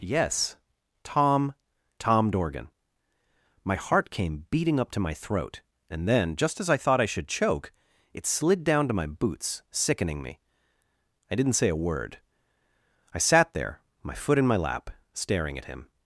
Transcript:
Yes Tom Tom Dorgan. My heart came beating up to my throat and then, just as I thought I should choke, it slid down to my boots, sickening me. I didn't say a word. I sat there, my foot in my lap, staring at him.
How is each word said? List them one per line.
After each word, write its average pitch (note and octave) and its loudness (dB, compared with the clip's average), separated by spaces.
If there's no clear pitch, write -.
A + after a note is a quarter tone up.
Yes A2+ -2
Tom C#3 2
Tom A2 4
Dorgan. D#2 -2
My F#2+ 0
heart F3+ 0
came D#2+ -4
beating D#3+ 2
up A#2+ -2
to - -4
my E2 0
throat D#2+ -4
and E2 -2
then, G2 2
just - -2
as F3 -4
I D3+ 2
thought C3 2
I A2+ 4
should E2+ -6
choke, F3 -2
it - -14
slid E3+ 2
down D3 2
to A#2+ 0
my F2+ 0
boots, D#2 -4
sickening D#2 -2
me. B1+ -12
I G#2+ -2
didn't C3 2
say A#2 2
a E2+ 2
word. D#2+ -4
I - -6
sat - 4
there, - -6
my - -10
foot C#3+ 2
in C3 4
my A#2+ 4
lap, D2 -2
staring D#2 -2
at C2+ -12
him. B1+ -14